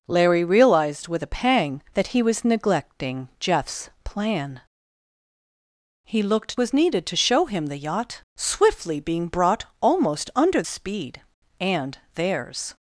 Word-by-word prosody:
Larry 175 0 +4
realized 170 - +5
with 170 -3 -4
a - - -7
pang 230 - +1
that 195 - 0
he 250 - +1
was 230 -1 +1
neglecting 155 - -1
Jeff's 170 -7 -1
plan. 170 - -4 1.4
He 220 -1 -1
looked 220 +4 -1
was 245 -2 -1
needed 300 - +2
to 175 - -4
show 255 - +4
him 170 - -4
the 145 0 -8
yacht, 175 +11 -6
swiftly 195 - +1
being 170 +2 -3
brought 180 +4 +1 0.2
almost 285 - +2
under 340 +1 +3
speed 190 -8 -8 0.4
and 175 -8 -2 0.2
theirs. 180 +3 -4
180 Hz, 130 wpm, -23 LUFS, 155-230 Hz, 1.4 s, realized